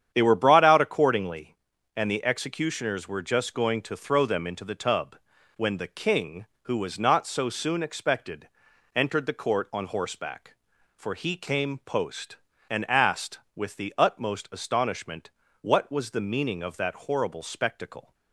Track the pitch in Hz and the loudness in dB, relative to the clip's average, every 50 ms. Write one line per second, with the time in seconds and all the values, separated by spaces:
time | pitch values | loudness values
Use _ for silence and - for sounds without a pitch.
0 | _ _ _ 123 117 117 113 90 127 135 151 165 160 156 156 151 147 - - - | _ _ _ 4 6 6 6 8 8 8 8 10 10 10 8 8 6 2 2 4
1 | 151 135 120 104 95 90 82 78 76 _ _ _ _ _ _ _ _ _ _ 110 | 4 4 4 2 -2 -4 -8 -10 -12 _ _ _ _ _ _ _ _ _ _ -2
2 | 107 104 104 107 - 123 127 - - 139 - - 156 160 - - 123 110 101 92 | 0 0 0 0 0 -2 -2 -2 -6 -10 -6 -4 -4 -4 -4 -4 -4 -2 -4 -4
3 | 87 - 98 98 87 - 123 123 123 - _ 127 117 113 113 110 - - 104 - | -6 -6 -6 -6 -2 0 0 0 0 0 _ 0 0 0 0 -2 -4 -8 -10 -10
4 | - - 143 143 143 113 104 85 85 87 90 - 101 98 104 _ - 123 113 90 | -2 0 2 2 4 2 0 -2 -2 -6 -8 -8 -10 -10 -10 _ 0 0 0 0
5 | 71 - - - _ _ _ _ _ _ _ - 110 107 101 87 90 - _ - | 0 -6 -14 -20 _ _ _ _ _ _ _ -2 -2 -2 -2 -2 -6 -10 _ -4
6 | - 214 214 143 90 76 80 90 113 _ _ _ _ - 123 113 98 92 87 101 | 0 0 2 2 0 -4 -12 -16 -16 _ _ _ _ -4 -4 -2 -2 -6 -4 0
7 | 110 123 151 160 - - - - 131 120 - - - 151 170 170 160 151 - - | 2 2 2 2 0 -4 -4 -4 -4 -4 -4 -4 -4 -2 -2 -2 -4 -6 -8 -4
8 | - 151 135 123 _ - - 117 - _ _ _ _ _ _ _ _ _ _ 120 | 0 0 0 0 _ -12 -14 -14 -16 _ _ _ _ _ _ _ _ _ _ 0
9 | 139 135 - 151 135 147 147 - - - 107 98 - _ - 104 98 87 - 101 | 0 2 0 -2 -2 -2 -8 -4 0 0 0 0 0 _ -4 -6 -6 -4 -2 -4
10 | 90 - - _ 87 76 67 - _ - _ _ _ _ _ _ _ _ _ _ | -4 -4 -6 _ -10 -10 -10 -12 _ -20 _ _ _ _ _ _ _ _ _ _
11 | - 107 95 - - 170 180 175 - - 139 143 139 139 139 135 _ - - 110 | -8 -8 -8 -6 -6 -6 -6 -6 -4 -4 -2 -2 -2 -4 -6 -10 _ -4 -2 -2
12 | 87 - - - - _ - _ _ _ _ _ _ _ 110 107 107 - 123 135 | -2 -2 -6 -14 -14 _ -18 _ _ _ _ _ _ _ -6 -4 -2 2 4 4
13 | 127 101 87 - - - - - _ _ _ - 104 95 - - 104 95 - - | 4 4 2 -2 -8 -12 -14 -18 _ _ _ -8 -8 -8 -6 -8 -10 -6 2 2
14 | 160 202 - - 120 107 104 92 - - - 92 - - 120 117 123 117 92 - | 2 2 2 -4 -6 -6 -6 -6 -10 -16 -14 -14 -6 -2 -2 0 0 -2 -4 -8
15 | - - 82 80 _ - _ _ _ _ _ _ - 101 135 - - _ 143 147 | -10 -12 -12 -12 _ -20 _ _ _ _ _ _ 0 2 2 2 2 _ -6 -6
16 | 123 113 - 117 101 98 110 135 147 131 98 85 85 92 - - 98 90 - - | -6 -2 -4 -4 -2 -2 -2 -2 -2 -4 -4 -6 -8 -8 -6 -4 -6 -6 -6 -8
17 | - - 143 139 120 92 82 82 80 - - - 123 113 _ - 90 - - 64 | -6 -4 -2 -2 -2 -2 -4 -10 -12 -12 -6 -4 -4 -4 _ -6 -14 -14 -14 -18
18 | _ _ _ _ _ _ | _ _ _ _ _ _